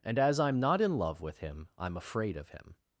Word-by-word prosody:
"And 110 Hz, +3 st, -3 dB
as 140 Hz, +2 st, +5 dB
I'm 140 Hz, -4 st, +3 dB
not 175 Hz, +10 st, +4 dB
in 195 Hz, -8 st, +3 dB
love 80 Hz, -, -3 dB
with 80 Hz, 0 st, -9 dB
him, 80 Hz, +2 st, -11 dB
I'm 90 Hz, -1 st, -6 dB
afraid 105 Hz, 0 st, -4 dB
of 75 Hz, -, -12 dB
him." -, -, -19 dB
110 Hz, 240 wpm, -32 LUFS, -, -, as